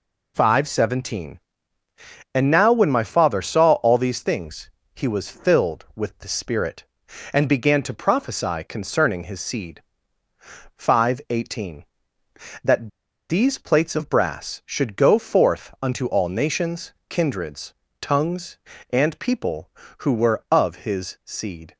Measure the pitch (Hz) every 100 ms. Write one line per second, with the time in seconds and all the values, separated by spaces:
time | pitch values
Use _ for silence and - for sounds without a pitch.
0 | _ _ _ - 117 120 147 - 113 127
1 | - 107 76 - _ _ _ _ _ _
2 | - - _ 131 135 160 214 240 180 127
3 | 110 170 156 101 - 160 160 151 117 120
4 | 127 120 - 135 78 - - _ _ -
5 | 131 104 - - - 160 90 78 - -
6 | 104 _ 92 - - 113 82 - _ _
7 | _ - - 139 143 139 143 147 - 110
8 | - 262 - - 98 82 - - 98 -
9 | 143 90 85 95 - 120 85 80 _ _
10 | _ _ _ _ - - - _ - 120
11 | 117 123 - 117 107 - 98 73 - _
12 | _ _ _ _ - - - 123 113 _
13 | _ _ _ 175 262 - - 156 165 160
14 | 139 123 87 - - - - - 123 98
15 | 139 220 - 196 120 85 - - 131 127
16 | 131 101 87 98 151 - 170 170 - _
17 | _ - 160 101 80 73 - _ _ _
18 | - 143 160 180 - - _ - - 123
19 | 151 - - 247 92 78 - - - _
20 | 147 117 117 107 _ 156 95 82 113 98
21 | 92 - - - 107 85 80